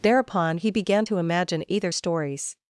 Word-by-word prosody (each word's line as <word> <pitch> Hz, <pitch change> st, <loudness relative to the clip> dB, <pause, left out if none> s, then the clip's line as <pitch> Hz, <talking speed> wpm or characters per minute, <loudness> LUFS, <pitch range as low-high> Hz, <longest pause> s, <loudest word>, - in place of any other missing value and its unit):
Thereupon 205 Hz, -8 st, +3 dB
he 215 Hz, +6 st, 0 dB
began 210 Hz, 0 st, +2 dB
to 215 Hz, -2 st, -1 dB
imagine 170 Hz, -1 st, 0 dB
either 190 Hz, -3 st, 0 dB
stories. 155 Hz, -5 st, -3 dB
180 Hz, 155 wpm, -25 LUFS, 165-210 Hz, -, Thereupon